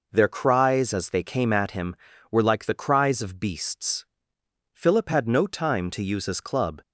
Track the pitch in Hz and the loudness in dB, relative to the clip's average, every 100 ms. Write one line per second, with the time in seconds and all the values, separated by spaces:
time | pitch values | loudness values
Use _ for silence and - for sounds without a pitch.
0 | _ 107 104 - 135 127 131 131 127 98 | _ 2 2 2 2 4 4 2 0 -2
1 | - 92 87 127 120 104 101 98 87 87 | -2 -4 -2 -2 2 0 0 -4 -6 -8
2 | - - _ 113 110 110 - 104 - 139 | -20 -20 _ 2 4 2 -2 -6 2 2
3 | 139 123 104 92 107 80 - - - - | 2 0 -6 -6 -6 -6 -10 -8 -8 -8
4 | - _ _ _ _ _ _ _ 165 220 | -12 _ _ _ _ _ _ _ 2 2
5 | - 151 113 123 196 - 160 113 90 98 | 0 -2 2 0 0 -2 -2 -2 -2 -4
6 | 98 101 95 90 - 139 90 78 _ | -4 -4 -4 -8 -4 -2 -2 -6 _